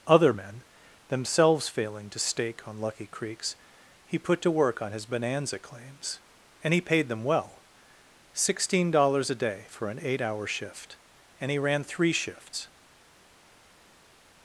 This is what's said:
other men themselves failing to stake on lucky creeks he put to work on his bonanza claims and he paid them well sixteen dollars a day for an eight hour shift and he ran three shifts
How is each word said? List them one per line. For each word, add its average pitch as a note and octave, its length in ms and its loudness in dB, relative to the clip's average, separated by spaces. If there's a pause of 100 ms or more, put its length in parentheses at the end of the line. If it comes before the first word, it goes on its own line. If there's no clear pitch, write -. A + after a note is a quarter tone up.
other D#3 260 8
men G2+ 320 -10 (440)
themselves D3 600 4
failing G#2 420 -6
to - 80 -10
stake - 480 -4
on G#2+ 140 -12
lucky A2 260 -6
creeks - 500 -10 (500)
he E3+ 120 -4
put - 240 0
to F#3 80 2
work D3+ 300 2
on G#2 120 -6
his G#2+ 140 -8
bonanza B2 520 -4
claims C3 640 -14 (420)
and D#3+ 120 2
he F3 80 4
paid D#3+ 260 2
them A2+ 160 -4
well D#3+ 400 -2 (720)
sixteen F3+ 560 0
dollars C#3 400 4
a C#3 40 0
day G#2+ 360 -4
for - 180 -6
an A2 120 -6
eight C3+ 200 -2
hour G#2+ 260 -4
shift - 520 -10 (420)
and C3+ 100 -4
he C#3+ 80 0
ran C#3+ 260 0
three E3+ 280 0
shifts - 580 -6 (1700)